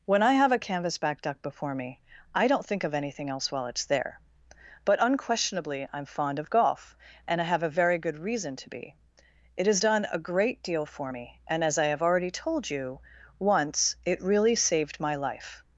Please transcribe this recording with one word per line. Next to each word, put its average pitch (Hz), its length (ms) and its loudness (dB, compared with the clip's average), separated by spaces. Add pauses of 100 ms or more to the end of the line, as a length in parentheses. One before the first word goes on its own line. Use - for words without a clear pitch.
When 202 200 4
I 254 100 6
have 269 180 6
a 247 60 4
canvasback 175 640 -2
duck 143 220 -6
before 143 320 -6
me 127 260 -8 (320)
I 196 140 2
don't 262 180 2
think 202 180 -2
of 151 120 -2
anything 143 340 -4
else 135 220 -4
while 131 160 -2
it's - 180 -6
there. - 340 -2 (640)
But 202 140 4
unquestionably 185 920 0
I'm 143 140 -8
fond 143 340 -2
of 151 100 -10
golf, 208 460 2 (320)
and 170 140 -2
I - 20 0
have 165 200 0
a 151 120 -4
very 175 220 4
good 160 200 -4
reason 180 380 -6
to - 140 -16
be. - 260 -14 (600)
It 185 80 0
has 202 160 4
done 214 340 2
a 165 60 -2
great 180 420 0
deal 160 240 -2
for 135 260 -10
me, 123 380 -12
and 165 160 0
as 156 160 2
I 156 60 4
have 147 180 0
already 180 300 2
told 320 360 -4
you, 135 340 -6 (360)
once 175 560 2 (100)
it 180 160 0
really 208 360 4
saved 156 420 0
my 151 160 -2
life." 139 480 -8 (160)